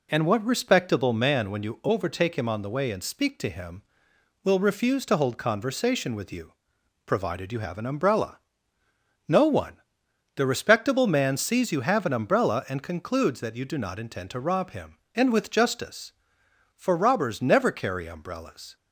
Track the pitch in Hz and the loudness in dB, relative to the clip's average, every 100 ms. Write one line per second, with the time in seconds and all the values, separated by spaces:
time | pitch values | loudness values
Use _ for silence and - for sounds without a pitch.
0 | _ 151 160 220 214 247 - 185 180 151 | _ 2 4 2 2 -2 6 6 6 2
1 | 131 110 127 139 98 104 107 - 180 214 | 4 4 2 2 0 -4 -4 -4 0 0
2 | 175 - 170 156 117 107 101 123 135 95 | 0 0 0 0 -2 -2 -4 -4 -4 -4
3 | - - 285 - 110 87 90 90 _ _ | -8 -4 -4 -2 -6 -6 -10 -14 _ _
4 | _ _ _ _ 190 190 202 190 240 269 | _ _ _ _ 0 4 2 2 0 0
5 | - 185 131 117 120 104 131 - 240 254 | 0 2 2 0 -2 -2 -4 -2 -2 -2
6 | 147 107 98 87 80 _ _ _ _ _ | -4 -6 -8 -10 -12 _ _ _ _ _
7 | - 113 92 90 95 120 92 92 117 147 | -2 -2 0 -6 -6 -6 -6 -6 -6 0
8 | 185 214 - - _ _ _ _ _ _ | 2 2 0 -6 _ _ _ _ _ _
9 | _ _ - 208 311 208 80 - _ _ | _ _ -8 -2 0 0 -4 -16 _ _
10 | _ _ _ - 135 127 - 226 233 254 | _ _ _ -4 -2 -2 4 4 4 2
11 | 247 147 135 135 - 240 233 147 120 214 | 2 2 0 -2 -2 -2 0 -2 0 0
12 | 180 123 107 202 190 110 - 135 - 175 | 0 -2 0 2 2 0 -4 -8 -6 -8
13 | - 262 214 120 113 117 135 160 98 95 | -2 0 0 -2 -8 -6 -6 -4 -4 -6
14 | 113 - 92 123 147 190 180 98 80 - | -8 -10 -8 -6 -2 -2 -4 -10 -14 -20
15 | _ - 262 220 - - 226 - - - | _ 0 4 4 2 2 2 0 -10 -12
16 | - _ _ _ _ _ _ _ - 170 | -18 _ _ _ _ _ _ _ 0 2
17 | 214 262 127 107 131 240 254 - 107 92 | 4 2 0 0 4 4 4 -2 -4 -4
18 | 82 85 87 82 82 - - - _ | -8 -12 -12 -12 -12 -18 -20 -20 _